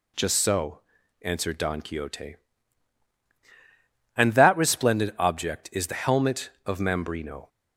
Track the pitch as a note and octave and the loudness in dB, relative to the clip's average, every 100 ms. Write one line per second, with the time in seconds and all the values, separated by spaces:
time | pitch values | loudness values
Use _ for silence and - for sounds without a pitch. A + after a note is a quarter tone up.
0 | _ - F#2+ - - G2 D2+ - _ _ | _ -6 -2 0 2 0 -2 -10 _ _
1 | _ _ F2+ E2+ E2+ D#2+ D#2+ D2+ - D#2 | _ _ -6 -4 -6 -4 -4 -6 -8 -8
2 | C#2+ - C#2+ D2 _ _ _ _ _ _ | -8 -10 -14 -16 _ _ _ _ _ _
3 | _ _ _ _ _ - - _ _ _ | _ _ _ _ _ -20 -20 _ _ _
4 | _ - A#2 A2+ D#3 E3+ D#3+ - B2 G#2+ | _ 2 4 8 6 6 0 2 2 2
5 | G#2 - F2+ D#2+ E2+ D2+ - F#2+ F2 - | -2 0 0 0 -6 -8 -6 -6 -4 -4
6 | - C3 C3+ B2+ - _ - F#2 F#2+ F2+ | 0 2 2 -2 -10 _ -8 -2 0 0
7 | E2+ E2 D2+ C#2 - _ _ | -2 -8 -8 -12 -16 _ _